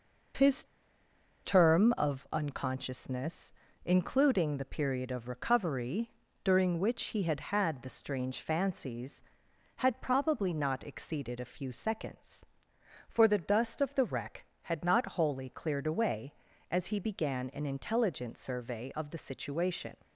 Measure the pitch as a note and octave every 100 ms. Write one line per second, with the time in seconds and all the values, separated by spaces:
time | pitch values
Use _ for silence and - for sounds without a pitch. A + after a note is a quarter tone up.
0 | _ _ _ - C#4 C4 - _ _ _
1 | _ _ _ _ - F#3+ E3 E3 A3+ -
2 | D3 C3+ - D#3 D3 - C3 C3 - B2+
3 | - B2+ C#3+ - - - _ _ - F3+
4 | - C4 C#4+ G#3 D3+ C#3+ C3+ - C#3+ B2+
5 | B2+ B2+ A#2+ B2 - A#3+ F#3 C3 A#2+ F3
6 | A#3 _ _ _ - F#3 F#3 E3+ G3+ B3
7 | - G#3+ E3+ D3+ - G#3 F3+ C3+ B2+ -
8 | - C3+ B2+ B2+ - D#3+ G3 - C3+ A#2
9 | C3 - - _ _ _ _ - C4 -
10 | - C4 - G#3 F#3+ D#3 C#3+ C3 - -
11 | - D3 B2+ B2 B2 - C3+ - - G#3+
12 | - - - - - _ _ _ _ -
13 | - - A3 G3+ D#3+ G#3 A#3+ - C#4 -
14 | G#3+ B2+ G#2 - _ _ - E3 F3 G3+
15 | A3+ - D#3 C3 C3 - D#3+ C#3+ D3 E3+
16 | A3 A2 C3 _ _ _ _ F3+ - G#3
17 | G#3+ G3+ C#3+ C3 B2+ - D3 C3+ - A#3
18 | A3 C#3 A#2+ B2 - B2+ A#2+ A2+ C3 -
19 | D3 D#3 - - - C#3+ F3+ F3 - -
20 | _